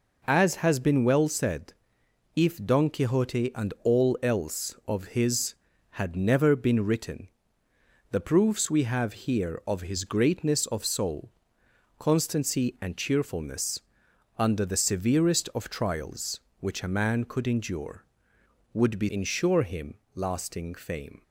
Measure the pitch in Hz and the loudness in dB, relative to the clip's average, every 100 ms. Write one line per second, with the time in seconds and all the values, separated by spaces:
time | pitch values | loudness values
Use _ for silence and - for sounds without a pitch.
0 | _ _ - 156 190 - 165 135 147 143 | _ _ 0 4 4 2 2 2 2 4
1 | 120 139 156 - 117 76 - _ _ _ | 4 4 2 0 -2 -2 -8 _ _ _
2 | _ _ _ - 165 - 101 131 151 - | _ _ _ 2 2 2 2 4 4 0
3 | 127 131 123 120 123 - 104 - 117 120 | 0 0 0 -2 -2 -2 -6 0 4 6
4 | 131 123 123 110 78 - - - - 101 | 4 2 0 0 -2 -8 -8 -10 -6 -6
5 | 95 120 120 120 - - _ _ _ - | -2 0 0 0 -4 -8 _ _ _ -6
6 | 95 87 98 131 151 139 120 120 101 113 | -4 0 2 4 4 4 4 2 2 -2
7 | - 82 92 _ _ _ _ _ _ _ | -2 -12 -14 _ _ _ _ _ _ _
8 | _ 101 - 160 220 208 - 156 123 127 | _ -4 2 4 4 0 0 0 2 0
9 | 113 - - 117 87 85 - 98 85 95 | -2 -4 -2 0 -2 -4 -4 -4 -4 -6
10 | 92 104 131 180 151 147 - 107 - - | -2 2 2 2 0 0 -2 -4 -4 -2
11 | 95 73 - _ _ _ _ _ _ _ | -2 -4 -12 _ _ _ _ _ _ _
12 | - 160 - 156 135 - 123 - 95 90 | 2 2 2 -2 -2 -2 -2 -2 -8 -6
13 | - 139 143 87 73 67 - - _ _ | 0 0 0 -6 -8 -6 -6 -6 _ _
14 | _ _ _ - 113 104 95 92 - 95 | _ _ _ 0 0 2 0 -2 0 0
15 | 107 147 170 165 - 117 - - 104 80 | 2 4 4 2 -2 -8 -8 -4 -2 -2
16 | - - - - _ _ 95 - 92 98 | -8 -10 -10 -10 _ _ -6 -4 -4 0
17 | 107 117 117 - 123 120 107 82 71 - | 2 0 -2 -4 0 -2 -2 -6 -6 -12
18 | _ _ _ _ _ _ _ 107 120 101 | _ _ _ _ _ _ _ 0 0 2
19 | 104 101 92 - 175 180 101 82 73 - | -2 -2 -4 -2 2 2 0 -6 -8 -14
20 | _ 92 95 90 - 92 85 85 - 82 | _ -6 -4 -4 -6 -8 -8 -10 -10 -10
21 | 71 - _ | -10 -18 _